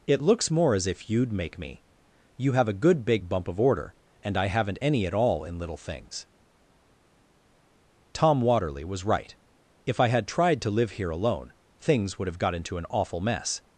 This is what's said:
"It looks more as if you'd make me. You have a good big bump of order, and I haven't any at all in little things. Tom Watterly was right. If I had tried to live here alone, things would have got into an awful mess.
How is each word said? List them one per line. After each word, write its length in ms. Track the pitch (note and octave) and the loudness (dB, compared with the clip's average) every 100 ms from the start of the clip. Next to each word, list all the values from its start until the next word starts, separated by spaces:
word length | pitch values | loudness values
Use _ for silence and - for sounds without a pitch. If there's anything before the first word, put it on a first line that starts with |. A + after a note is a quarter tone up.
| - | 2
"It 140 | C#3 | 2
looks 280 | D3+ A#3 - | 4 2 2
more 220 | D#3+ E3 | 2 4
as 140 | G2 F#2 | 4 0
if 220 | - - | -4 0
you'd 220 | A2 B2+ | 0 2
make 280 | G2+ D#2+ - | -2 -4 -8
me. 240 | D2 - _ _ _ _ _ | -12 -12 _ _ _ _ _
You 180 | - C3+ | -4 0
have 140 | B2+ A2 | 2 2
a 60 | |
good 320 | G2 D#3+ F3 | 4 4 4
big 240 | A2 A2 F2 | 2 0 0
bump 180 | F#2 F2+ | -4 -2
of 120 | F2 | 2
order, 360 | C3 F#2+ - _ _ _ | 2 2 -4 _ _ _
and 140 | G#2 F#2+ | -4 0
I 100 | F#2+ | 0
haven't 300 | A2 G2+ F#2+ | 0 -2 -2
any 240 | C#3+ C#3 F2+ | 0 0 0
at 80 | |
all 300 | G2 A#2+ D#2+ | 2 2 0
in 160 | D#2 E2+ | -4 -8
little 180 | E2+ D#2 | -8 -10
things. 480 | - D2+ - - - _ _ _ _ _ _ _ _ _ _ _ _ _ _ _ _ _ _ | -10 -12 -12 -16 -16 _ _ _ _ _ _ _ _ _ _ _ _ _ _ _ _ _ _
Tom 300 | - D#3+ C#3 | 0 2 4
Watterly 420 | A#2 A#2 E2 C#2 | 2 2 0 -8
was 200 | D#2+ F#2+ | -8 -6
right. 320 | G2 G2 - - _ _ _ _ - | 0 0 -2 -20 _ _ _ _ -6
If 140 | B2 | 2
I 80 | B2 | 2
had 200 | A#2+ G#2 | 2 0
tried 340 | - F3 C#3 | 0 2 2
to 80 | A2 | 0
live 220 | G#2 A#2 | 0 0
here 180 | - F2+ | -2 -4
alone, 420 | D#2+ A2+ D#2+ B1 _ _ _ | -2 -2 -2 -8 _ _ _
things 380 | - C#3 G2 - | 0 0 0 -4
would 100 | F#2 | -6
have 100 | F2 | -2
got 160 | G2 | -2
into 240 | E2+ D#2+ F2 | -2 -6 -8
an 80 | E2 | -4
awful 300 | A2+ F#2 E2+ | -4 -2 -2
mess. 420 | G2+ G#2+ - - _ | -2 -2 -6 -10 _